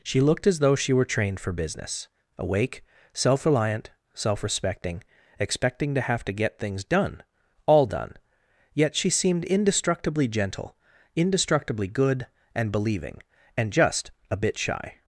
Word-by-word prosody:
She 130 - +2
looked 155 +7 +3
as 190 -5 +5
though 140 -1 +6
she 135 0 +1
were 130 0 +5
trained 100 -5 -1
for 95 - -5
business; 80 -3 -6 0.3
awake, - - -2 0.3
self 135 +2 +2
reliant, 110 -8 +1 0.2
self - - -1
respecting, 85 -1 -3 0.4
expecting 130 +4 -1
to 135 - +1
have 120 -1 -2
to 100 - -3
get 110 +2 -2
things 100 -4 -6
done, - - 0 0.5
all 150 -2 +8
done, - - -7 0.6
yet 150 0 +2
she 185 - +2
seemed 175 0 +3
indestructibly 175 -6 +2
gentle, 105 -4 -4 0.4
indestructibly 165 - +1
good 130 +4 +1 0.3
and 115 -2 -1
believing, 105 - -3 0.3
and 115 -3 -1
just - - +3 0.2
a - - -1
bit - - -1
shy. - - -4
130 Hz, 145 wpm, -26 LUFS, 105-155 Hz, 0.6 s, all